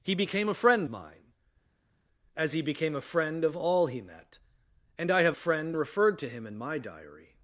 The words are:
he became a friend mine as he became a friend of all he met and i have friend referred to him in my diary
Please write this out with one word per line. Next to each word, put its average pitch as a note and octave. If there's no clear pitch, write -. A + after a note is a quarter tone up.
he F#3+
became G3+
a G3
friend A3+
mine F2
as D#3
he D#3+
became D3+
a C3+
friend D#3+
of D#3
all F3
he B2
met F2
and E3+
i F#3
have E3
friend D#3+
referred F#3
to C3
him A2+
in G#2+
my C#3
diary D#2